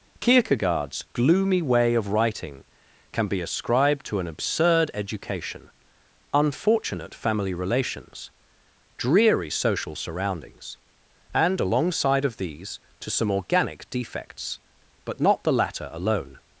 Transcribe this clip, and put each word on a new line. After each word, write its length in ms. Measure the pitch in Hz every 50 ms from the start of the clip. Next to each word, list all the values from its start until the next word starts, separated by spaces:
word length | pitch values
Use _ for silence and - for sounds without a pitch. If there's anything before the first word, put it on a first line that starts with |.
| _ _ _ -
Kierkegaard's 840 | - 233 254 254 233 - 143 110 104 90 85 78 76 73 - - - _ _
gloomy 480 | 123 120 143 175 190 196 196 190 180
way 320 | 165 135 120 120 120 120 120
of 140 | 117 104 101
writing 540 | 101 107 113 117 107 - - 76 69 69 - _ _ _ _ _ _ _ _ _
can 160 | - - 107
be 140 | 92 101 92
ascribed 640 | 85 - - - - - 120 127 139 143 147 139 -
to 140 | - 107 95
an 80 | 87
absurd 640 | 85 78 - - - - - 160 175 165 165 160 - -
education, 760 | 104 101 98 110 101 - - 101 90 - - - 71 71 - _ _ _ _ _ _ _ _ _ _ _ _ -
unfortunate 840 | 147 151 147 139 - - 208 226 220 - - - 87 76 - -
family 380 | - - 117 107 104 98 98 90
relations, 800 | 85 90 92 117 135 - - - - - - - - - - _ _ _ _ _ _ _ _ _ _ _ _ _
dreary 520 | - - 120 151 202 226 220 180 101 85 76
social 460 | - - - 117 101 90 - 85 78
surroundings, 840 | - - 90 82 87 95 101 92 82 64 57 - - - - - _ _ _ _ _ _ _ _ _ _ _ -
and 260 | 131 156 180 190 165
alongside 680 | 107 92 107 123 156 180 170 - - 139 135 135 139
of 120 | 131 113
these 420 | - 98 85 73 78 92 - - - _ _ _ _
to 100 | - -
some 220 | - - 113 104
organic 580 | 98 98 92 - 175 180 151 95 78 - - _
defects, 680 | - 127 120 - - - - _ - - - - - - _ _ _ _ _ _ _ _ _
but 140 | 117 107 -
not 240 | 143 185 - - _
the 100 | 160 139
latter 360 | 117 101 87 - - 78 69
alone. 460 | 71 82 90 110 110 90 71 69 67 - _ _ _ _